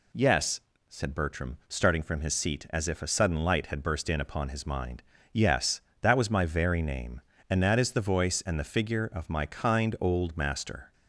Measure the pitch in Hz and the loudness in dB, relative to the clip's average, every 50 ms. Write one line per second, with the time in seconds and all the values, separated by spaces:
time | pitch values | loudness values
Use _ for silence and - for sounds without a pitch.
0 | _ _ - - 131 135 104 80 - - - - _ _ _ _ _ _ - - | _ _ -2 2 4 6 6 4 2 -2 -4 -6 _ _ _ _ _ _ -8 -6
1 | - 71 73 - 76 71 - - 69 64 67 - _ _ - - - 95 82 80 | -6 -4 -2 -2 -2 -2 -2 -6 -8 -8 -8 -10 _ _ -2 4 4 4 4 4
2 | 78 - 82 73 76 78 - - - 90 73 69 - - - 80 78 85 78 - | 0 -2 -4 -2 -2 -2 -2 0 -2 -2 -4 -4 -6 -6 -4 -2 -2 -2 -4 -4
3 | - 80 - - 110 98 82 78 80 87 92 76 - - 80 73 69 85 78 71 | -4 -4 2 2 2 4 4 2 2 2 2 0 0 -4 -8 -4 -2 -2 -2 -2
4 | - - 82 73 69 - - 78 71 67 69 69 - 73 69 67 62 62 62 - | 0 -2 0 -2 -2 -4 -4 -6 -4 -4 -6 -8 -6 -4 -4 -4 -4 -8 -10 -14
5 | _ _ _ _ _ _ - 110 110 95 67 62 - - - - _ _ _ _ | _ _ _ _ _ _ 0 4 4 4 4 4 2 -2 -4 -4 _ _ _ _
6 | - 107 123 135 117 101 107 95 90 80 78 85 82 90 87 85 80 76 67 65 | 2 4 4 4 4 2 2 2 2 2 2 0 2 2 2 0 0 -2 -2 -4
7 | 60 60 60 67 _ _ _ _ _ _ 95 92 92 98 110 120 127 - - 123 | -6 -8 -12 -14 _ _ _ _ _ _ 2 4 4 4 4 4 2 0 0 -2
8 | 98 101 95 90 90 92 - - - 92 82 76 73 - - 113 110 107 117 110 | 0 2 2 2 2 2 0 -4 -4 -2 -2 -2 -4 -2 -2 -2 -2 0 -2 -4
9 | 110 - - 87 80 - 80 76 73 - - - - 120 113 113 113 113 110 - | -4 -4 -6 -8 -6 -4 -4 -4 -4 -4 -6 -2 0 2 2 4 2 0 -2 0
10 | - 92 90 90 90 85 80 80 73 71 69 - - - - - - - _ _ | 0 0 2 2 0 -2 -2 -2 -2 -2 -2 -4 -8 -10 -12 -14 -16 -20 _ _
11 | _ | _